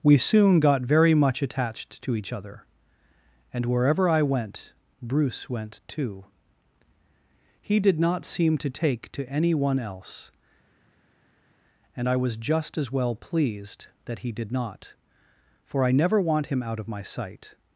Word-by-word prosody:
"We 145 -1 +9
soon 195 - +6
got 145 -3 +4
very 160 +6 +5
much 140 -4 +3
attached 125 -4 -4
to 125 - -2
each 105 -3 -5
other, 100 0 -11 0.9
and 120 0 -2
wherever 135 +10 +2
I 160 -2 +4
went 130 -7 -3 0.3
Bruce 135 +2 -2
went 110 -3 -7
too. 105 -10 -6 1.4
He 210 +1 +1
did 195 -5 +3
not 170 +1 +1
seem 160 -2 +2
to 140 - -3
take 135 -3 -2
to 140 -2 -6
any 160 +5 +1
one 140 -3 +1
else, 95 -6 -10 1.6
and 125 0 -2
I 125 - +2
was 125 -3 -1
just 155 +9 -2
as 140 -5 -2
well 125 -3 -1
pleased 110 - -4 0.2
that 120 - -7
he 125 - -5
did 115 0 -7
not, 120 -6 -6 0.7
for 135 -2 0
I 125 - +2
never 175 +10 +4
want 155 -4 0
him 130 -3 -2
out 115 -1 -5
of 110 - -8
my 100 -2 -7
sight. - - -9
130 Hz, 155 wpm, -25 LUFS, 120-155 Hz, 1.6 s, We